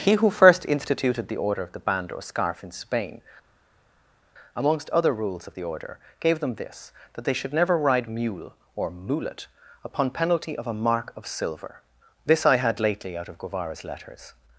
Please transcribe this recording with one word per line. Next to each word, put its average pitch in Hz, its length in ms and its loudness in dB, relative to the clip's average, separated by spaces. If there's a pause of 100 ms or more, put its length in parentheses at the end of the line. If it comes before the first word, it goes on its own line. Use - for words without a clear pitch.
he 208 140 6
who 208 160 4
first 185 340 10
instituted 135 600 0
the 110 100 -6
Order 98 240 -2
of 87 120 -8
the - 60 -10
Band 92 320 -2
or - 120 -10
Scarf - 400 -4
in 92 80 -14
Spain, - 500 -4 (1300)
amongst 147 340 0
other 160 240 2
rules 101 340 -4
of 95 80 -14
the 90 100 -8
order, 80 360 -8 (220)
gave 165 180 2
them 131 160 -2
this, - 360 -12 (240)
that 123 100 -10
they 135 80 0
should 135 200 -4
never 170 240 2
ride 127 320 2
mule 113 440 -4 (240)
or 95 120 -2
mulet, 98 580 -6 (360)
upon - 260 0
penalty 165 480 -2
of 117 100 -6
a 113 60 -4
mark 117 440 0
of - 100 -14
silver; - 540 -6 (440)
this 156 200 2
I 139 100 6
had 123 240 0
lately 95 380 -2
out 87 100 -6
of 85 100 -14
Guevara's 87 460 -6
Letters. - 500 -12 (260)